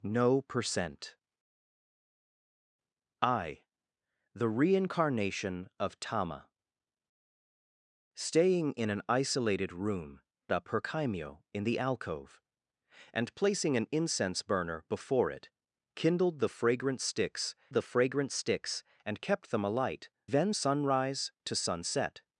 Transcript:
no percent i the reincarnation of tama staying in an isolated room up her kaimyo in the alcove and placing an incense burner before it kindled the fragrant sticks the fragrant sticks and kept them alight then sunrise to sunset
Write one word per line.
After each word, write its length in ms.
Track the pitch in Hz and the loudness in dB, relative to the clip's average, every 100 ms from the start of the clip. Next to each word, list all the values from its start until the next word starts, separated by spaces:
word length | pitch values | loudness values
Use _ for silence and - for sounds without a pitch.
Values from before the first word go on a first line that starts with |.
no 380 | 101 117 123 135 | -2 2 4 4
percent 720 | - 123 - - 85 69 - _ _ _ _ _ _ _ _ _ _ _ _ _ _ _ _ _ _ _ _ _ | 0 -4 -2 -2 -4 -6 -16 _ _ _ _ _ _ _ _ _ _ _ _ _ _ _ _ _ _ _ _ _
i 380 | 120 120 82 69 _ _ _ _ _ _ _ | 0 0 -2 -10 _ _ _ _ _ _ _
the 160 | 104 113 | -2 0
reincarnation 1200 | 110 160 190 185 - 156 120 101 - 98 90 95 _ | 4 4 4 2 0 0 2 0 -2 -4 -6 -10 _
of 200 | 98 - | -6 -4
tama 500 | - 110 87 71 - _ _ _ _ _ _ _ _ _ _ _ _ _ _ _ _ | -4 -2 -2 -6 -14 _ _ _ _ _ _ _ _ _ _ _ _ _ _ _ _
staying 580 | - - 156 185 180 151 | -10 0 4 4 4 0
in 160 | - 110 | 0 0
an 140 | 101 - | -2 0
isolated 640 | 123 139 139 113 95 92 | 0 2 0 2 2 -2
room 500 | 87 104 95 73 69 _ _ - | -2 -2 -2 -6 -14 _ _ -2
up 180 | 90 - | -2 0
her 120 | 110 | -4
kaimyo 640 | - 160 143 95 73 73 _ | -2 -2 -2 -2 -6 -12 _
in 100 | 104 | -4
the 140 | 104 117 | -2 0
alcove 640 | 131 127 - 76 69 - _ _ _ _ _ - - | -2 -4 -6 -8 -10 -20 _ _ _ _ _ -20 -6
and 200 | - 117 | -4 -4
placing 420 | - 202 202 170 127 | 0 0 2 2 2
an 80 | 110 | 0
incense 520 | 156 160 - 98 87 | 0 0 0 0 -2
burner 420 | - 98 85 82 _ | 0 0 0 -6 _
before 400 | 107 - 135 85 | -6 0 2 2
it 200 | 69 - _ _ _ _ - | -2 -14 _ _ _ _ -2
kindled 440 | 160 175 180 151 | 0 2 0 2
the 100 | 113 | -2
fragrant 500 | - 117 127 131 127 | 2 2 2 -2 -2
sticks 560 | - - 90 - - - _ | -4 -2 -2 -2 -8 -10 _
the 100 | 117 | -2
fragrant 480 | - 123 127 135 131 | 2 2 4 2 -2
sticks 540 | - - 98 - - _ _ | -2 0 -2 -2 -10 _ _
and 160 | 104 104 | -8 -6
kept 320 | - 196 - | 0 -2 0
them 120 | 110 | -2
alight 440 | 101 117 123 78 - _ | 0 0 -2 -4 -12 _
then 280 | - 135 196 | 0 2 2
sunrise 800 | 208 139 143 139 135 131 135 - _ | 2 2 2 2 2 2 -4 -8 _
to 100 | - | -6
sunset 680 | - - 87 85 143 87 - _ | -2 -2 -2 -2 -2 -2 -6 _